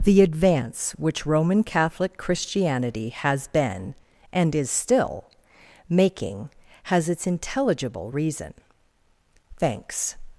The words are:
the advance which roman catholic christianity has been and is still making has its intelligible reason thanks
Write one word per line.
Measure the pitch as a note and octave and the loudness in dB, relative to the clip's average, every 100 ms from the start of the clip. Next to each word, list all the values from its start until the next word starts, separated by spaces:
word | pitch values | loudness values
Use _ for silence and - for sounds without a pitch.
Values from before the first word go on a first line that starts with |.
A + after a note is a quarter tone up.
the | G3+ G3 | 6 6
advance | F#3+ D#3 F#3 D3+ A#2+ - - - | 6 6 4 4 0 -6 -8 -2
which | D#3 - D3 | -4 -2 0
roman | D#3 E3 G3+ | 2 4 2
catholic | A3 E3+ D#3+ - F#3 - | 2 0 0 0 -6 -4
christianity | - F3+ - G3+ F3 B2+ B2 A2+ A2 | -4 -4 -2 0 0 0 -2 -4 -8
has | - C#3+ C#3 - | -4 -2 -2 0
been | D#3 C3 F#2+ A2 - _ _ _ | 0 0 -4 -10 -14 _ _ _
and | F3+ E3 | 0 2
is | D3+ C3 | 2 -2
still | - - B3 - - - _ _ _ - - - | -4 2 2 2 -6 -14 _ _ _ -20 -20 0
making | F3 F#3+ - G2 G2 B2 - _ - | 2 2 0 -8 -8 -12 -16 _ -20
has | - F3+ E3 | 0 0 2
its | E3+ F#3 | -2 -2
intelligible | F3 - - C4 D3 C3 F#2 G2 | -2 -2 -2 0 0 -4 -8 -8
reason | C#3 D#3 D3 D2+ - _ _ _ _ _ _ _ _ _ - | -2 -4 -4 -12 -16 _ _ _ _ _ _ _ _ _ -2
thanks | D#3 G#2 - - - - - | -2 -2 -8 -8 -8 -8 -14